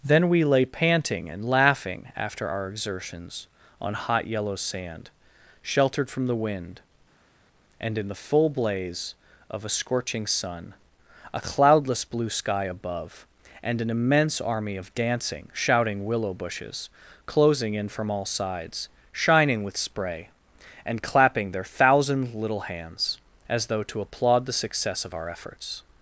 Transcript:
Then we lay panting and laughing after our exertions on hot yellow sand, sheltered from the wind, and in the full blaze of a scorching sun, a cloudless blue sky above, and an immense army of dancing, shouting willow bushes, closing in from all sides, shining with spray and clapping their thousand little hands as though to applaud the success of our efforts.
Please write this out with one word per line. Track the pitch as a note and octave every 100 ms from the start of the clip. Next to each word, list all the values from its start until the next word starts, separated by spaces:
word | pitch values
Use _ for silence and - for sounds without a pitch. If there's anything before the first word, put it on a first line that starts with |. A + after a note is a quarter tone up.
Then | C#3 D3+ F3
we | E3+
lay | D3+ C3
panting | C3 - E3 E3+ - F#2+ E2
and | F2 A2+
laughing | B2+ C#3 C#3 F#2+ F2+ - -
after | G#2 - F#2
our | G2 F#2+
exertions | G#2+ G#2+ F#2 - F2 F2 - - _ _ _
on | -
hot | G#2 - A#2
yellow | - A2 G#2
sand, | G2 - F#2+ F2+ D#2+ - _ _ _ - _
sheltered | - C#3 C3+ - C3+
from | -
the | B2+
wind, | A#2 A2 G2 F2 F2+ _ _ _ _ _ _ _ _ _ _
and | A#2 A2
in | G2+
the |
full | G2 - D3 D#3
blaze | C3+ A2 G2 F2+ F2 - - _ _ _
of | G#2
a | G#2+
scorching | - - B2+ - A2+ G#2
sun, | - F#2 F2 F2+ - _ _ _ - -
a | -
cloudless | C#3 - C#3+ D#3 C3+ A#2+
blue | - A#2 A2+
sky | - - G2+
above, | G2 F#2 F#2 F2 D#2 - - _ - -
and | - A#2
an | A2+
immense | A#2 A#2+ D3 D#3 -
army | - A2+ G#2 F#2+
of | F#2+
dancing, | - A#2 A#2+ - D2+ -
shouting | - - A#2+ A2+ G2+
willow | G2+ A#2 G#2
bushes, | F2+ F2 - A1 - - _ - -
closing | - D3+ D3+ C#3+ A2
in | G#2 G#2
from | - G#2+
all | G2+
sides, | G2 - F#2+ F2+ E2+ - - _ _
shining | - - D#3+ D3 A2+
with | G2+ -
spray | - - F#2 E2 G2+ _ _ _ - -
and | - A2+
clapping | - C#3 C3 - G2+
their | F#2
thousand | - - C3 C#3+ C#3 C3+ B2+
little | A2+ G#2+ G#2
hands | - E2+ E2 E2 - - _ _ -
as | A#2+ A2
though | A2
to | G#2 A2
applaud | G2+ - B2 B2 B2+
the |
success | - A2+ - G#2 F#2
of | F#2
our | F2 E2
efforts. | E2+ - - - - _ _